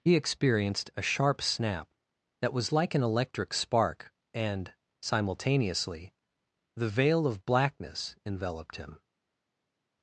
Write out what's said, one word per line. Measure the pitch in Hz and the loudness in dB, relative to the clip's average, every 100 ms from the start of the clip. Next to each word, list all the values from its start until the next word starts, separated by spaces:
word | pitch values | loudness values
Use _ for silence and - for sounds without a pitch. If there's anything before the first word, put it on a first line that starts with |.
He | 170 | 6
experienced | 170 - - 139 110 101 98 - - | 4 2 0 2 4 2 -2 -6 -6
a | |
sharp | - - 143 135 | -4 2 2 2
snap | - - 113 90 78 _ _ _ _ _ | -4 -2 -2 -4 -8 _ _ _ _ _
that | 120 | -2
was | 123 110 | -2 0
like | 156 170 | 0 0
an | 151 | 0
electric | 120 113 127 - - | 2 0 -2 -4 -6
spark, | - - 117 98 - - _ _ | -6 0 2 2 -2 -18 _ _
and, | 117 110 98 90 _ _ _ | -4 -2 -4 -6 _ _ _
simultaneously, | - 113 101 92 135 139 104 85 - 82 90 _ _ _ _ _ _ | -2 0 0 0 2 2 2 -2 -6 -8 -14 _ _ _ _ _ _
the | - 117 | -4 -2
veil | 104 143 165 147 | 2 4 4 0
of | 101 | -2
blackness | - 123 139 _ 80 - - - | 2 2 2 _ -12 -10 -12 -10
enveloped | 104 95 92 80 78 - | -6 -4 -4 -6 -10 -14
him. | 73 78 _ _ _ _ _ _ _ _ _ _ | -14 -16 _ _ _ _ _ _ _ _ _ _